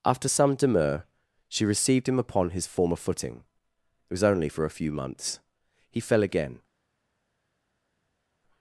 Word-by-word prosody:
After 130 Hz, +1 st, +1 dB
some 140 Hz, +1 st, +5 dB
demur 110 Hz, -, +2 dB, 0.5 s
she 110 Hz, -, 0 dB
received 130 Hz, +5 st, +3 dB
him 130 Hz, 0 st, +2 dB
upon 95 Hz, -7 st, -1 dB
his 90 Hz, -2 st, -4 dB
former 85 Hz, -2 st, 0 dB
footing. -, -, -6 dB, 0.7 s
It -, -, -8 dB
was 95 Hz, +3 st, -1 dB
only 95 Hz, -7 st, +4 dB
for 75 Hz, +2 st, -3 dB
a -, -, -4 dB
few 75 Hz, 0 st, -5 dB
months. 65 Hz, -3 st, -6 dB, 0.5 s
He 115 Hz, -, -3 dB
fell 115 Hz, -2 st, +3 dB
again. 70 Hz, -10 st, -3 dB
95 Hz, 140 wpm, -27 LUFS, 75-125 Hz, 0.7 s, some